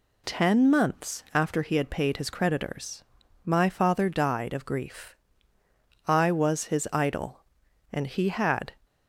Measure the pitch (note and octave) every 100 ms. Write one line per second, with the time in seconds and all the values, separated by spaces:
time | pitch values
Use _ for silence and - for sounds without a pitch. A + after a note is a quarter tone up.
0 | _ _ - - F3 A3 C4 D4 F3 -
1 | - - - D3+ D#3+ D#3+ D3+ D#3 C3+ -
2 | C#3+ C#3+ C#3+ - F3+ D3 - - - -
3 | _ _ _ _ E3+ E3 F#3 - F#3 F3+
4 | G3 D#3+ C#3+ A#2 A#2 C#3 - C#3 B2+ -
5 | - _ _ _ _ _ _ _ _ _
6 | - D#3 E3+ E3+ D3+ D#3 - D3+ - D3+
7 | C#3+ - C#3 - _ _ _ _ _ D3
8 | C#3 - F#3+ G3+ F#3+ C3 - - _ _